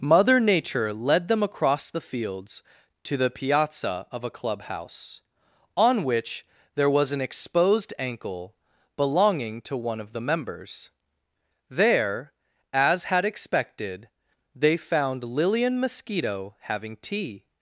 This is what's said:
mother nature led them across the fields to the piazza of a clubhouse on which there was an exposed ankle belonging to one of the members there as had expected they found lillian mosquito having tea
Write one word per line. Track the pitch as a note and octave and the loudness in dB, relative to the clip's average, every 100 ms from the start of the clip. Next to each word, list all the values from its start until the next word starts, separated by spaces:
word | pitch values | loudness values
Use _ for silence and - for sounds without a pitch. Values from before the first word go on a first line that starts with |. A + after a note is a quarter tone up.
mother | C#3+ E3 G#3 B3+ | 6 6 6 4
nature | A3 F3+ - B2+ G#2+ | 4 2 0 -2 -2
led | G#2+ B2 E3+ F3 | -2 2 2 2
them | A3 | 0
across | G3+ - D3 C#3+ - | 0 0 2 2 -2
the | E3 | -8
fields | - B2 G#2+ F#2+ G2 - _ - _ _ | -6 -4 -4 -6 -10 -16 _ -20 _ _
to | - C3+ | -6 0
the | B2+ | 0
piazza | - C3+ C#3+ D3+ - G#2 F#2 - | 0 0 2 2 -2 -4 -4 -6
of | B2 | -8
a | A#2+ | -8
clubhouse | - A#2+ G#2 - F2+ E2+ - - - _ _ _ _ _ | -6 -4 -4 -6 -8 -8 -12 -14 -16 _ _ _ _ _
on | - A#3 B3 | 2 4 4
which | C#3 A#2 - - _ _ _ | 2 0 -2 -12 _ _ _
there | - C#3+ | 2 4
was | C#3+ C#3 | 4 2
an | C#3 | -2
exposed | C3 - - F3 F#3 A3 - - | -4 -4 0 2 4 2 0 -6
ankle | C3 A#2 G#2 F2+ F#2 _ _ _ _ | -6 -6 -8 -8 -10 _ _ _ _
belonging | - C#3+ D3+ G#3 E3+ A2+ A2+ | -2 2 4 4 2 -4 -8
to | - | -6
one | C3 A#2 A2 | -4 -4 -6
of | G#2+ | -6
the | A#2 | -6
members | B2 E3 G#2+ F2 F#2 - - _ _ _ _ _ _ _ _ | -2 -2 -4 -10 -10 -12 -14 _ _ _ _ _ _ _ _
there | C3 A3 F3 G#2 G#2 C#3+ _ _ _ _ | 0 2 4 0 -4 -8 _ _ _ _
as | C3+ C#3+ F3+ | 2 2 2
had | - F3+ | 2 0
expected | G3 G#3+ - D#3 B2 - G#2 F#2+ A2+ _ _ _ _ | 0 -4 -2 -2 -2 -6 -8 -8 -14 _ _ _ _
they | B2+ D3+ D#3+ | 2 2 2
found | - D#3+ C#3 C3 | 0 0 0 -4
lillian | A#2+ B2+ F3 A3+ B3 B3+ | -4 0 2 2 0 0
mosquito | B3+ - - G3 A#2 G2 G2 _ | -2 -4 -4 -4 -2 -4 -8 _
having | - G#2+ G#2+ A2+ | -6 -6 -6 -8
tea | - G3+ E3 G2 _ _ | -6 -4 -6 -10 _ _